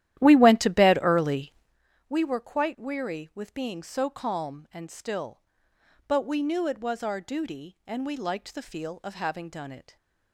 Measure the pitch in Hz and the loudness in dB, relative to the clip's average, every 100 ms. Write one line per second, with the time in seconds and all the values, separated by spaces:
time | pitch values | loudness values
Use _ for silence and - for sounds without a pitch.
0 | _ _ 277 285 240 226 220 180 190 185 | _ _ 8 10 10 8 2 6 6 6
1 | 175 170 151 139 143 _ _ _ _ _ | 4 2 2 -4 -6 _ _ _ _ _
2 | _ 302 311 247 - 294 311 - 254 277 | _ -4 -2 -4 -4 -2 -2 -4 -8 -6
3 | 247 160 160 - 208 - 254 170 - - | -6 -8 -10 -14 -12 -8 -8 -8 -8 -4
4 | 269 269 247 180 151 143 151 170 165 - | -4 -4 -4 -4 -6 -10 -16 -14 -14 -12
5 | - 202 131 - _ _ _ _ _ _ | -6 -6 -6 -12 _ _ _ _ _ _
6 | _ 285 226 294 294 349 330 214 233 233 | _ -2 0 -4 -2 -2 -2 -4 -6 -4
7 | 226 196 175 285 302 143 156 _ - 233 | -6 -6 -6 -8 -6 -10 -14 _ -10 -8
8 | 269 285 180 196 - - - 165 156 175 | -6 -6 -4 -6 -8 -14 -12 -10 -10 -10
9 | 202 196 170 156 170 160 139 127 - _ | -14 -6 -6 -6 -12 -12 -12 -14 -20 _
10 | _ _ _ | _ _ _